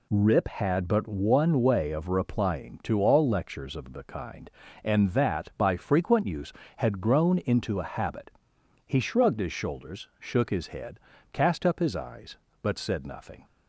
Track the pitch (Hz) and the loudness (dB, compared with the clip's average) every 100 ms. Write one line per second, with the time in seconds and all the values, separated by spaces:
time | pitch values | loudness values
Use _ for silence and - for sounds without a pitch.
0 | _ 104 104 135 - - 101 92 90 107 | _ 2 4 4 2 -4 0 0 0 -2
1 | 107 101 101 131 165 147 123 113 76 78 | 0 -2 2 4 4 2 2 2 0 -4
2 | 80 92 92 - 95 85 - - - 107 | -2 -2 -2 -2 -2 -2 -8 -12 -2 2
3 | 101 143 143 98 - - 69 78 65 65 | 4 4 4 0 -4 -10 -10 -10 -10 -14
4 | - - 120 - - _ - - - 107 | -12 -12 -12 -14 -18 _ -20 -10 0 4
5 | 101 98 135 78 - - 98 90 - 151 | 4 4 2 0 -6 0 0 0 2 2
6 | 175 226 117 76 69 - - - 117 98 | 4 0 2 -6 -8 -14 -20 -2 -2 0
7 | 107 139 170 180 - 123 - 98 80 - | 2 4 4 2 2 0 2 -4 -4 -4
8 | 98 - - _ _ _ _ _ _ 135 | -4 -6 -16 _ _ _ _ _ _ -2
9 | - 233 240 110 87 - - 69 - 95 | 2 4 4 2 -4 -2 -6 -6 -10 -12
10 | - _ - 123 117 90 - 69 120 - | -14 _ 0 0 2 -2 -2 -10 -10 -14
11 | _ - _ - 156 165 180 - - 87 | _ -20 _ 0 2 2 0 0 -2 -4
12 | 120 113 113 - _ _ 104 98 - 87 | -8 -14 -18 -20 _ _ -4 -2 -4 -4
13 | 69 64 - - - _ | -4 -12 -14 -20 -20 _